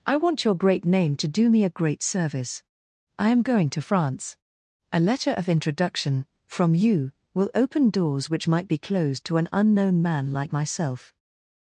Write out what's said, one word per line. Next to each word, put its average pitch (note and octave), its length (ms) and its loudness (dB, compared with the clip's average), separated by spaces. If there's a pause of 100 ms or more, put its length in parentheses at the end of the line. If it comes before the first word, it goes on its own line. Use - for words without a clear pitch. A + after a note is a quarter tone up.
"I C4+ 120 0
want D#4+ 260 -2
your G#3 120 2
great F#3 280 0
name E3+ 340 2
to - 100 -4
do G#3+ 220 2
me A3+ 140 4
a F#3+ 60 0
great D3+ 320 -2
service. D3 640 -4 (560)
I G#3 100 2
am A#3+ 140 4
going G3+ 280 2
to D3+ 100 -6
France. D3 580 -2 (560)
A E3+ 80 2
letter A#3+ 320 0
of F3+ 160 -2
introduction, D3+ 760 -2 (220)
from E3 260 0
you, E3+ 380 2 (220)
will F#3+ 220 0
open C4 340 2
doors D3+ 400 -2
which D#3 180 -2
might E3+ 200 2
be D#3+ 100 0
closed D#3 480 -2
to E3 120 -2
an E3 140 0
unknown G3 520 2
man C#3+ 280 -2
like C#3 240 -4
myself." D3 640 -4 (580)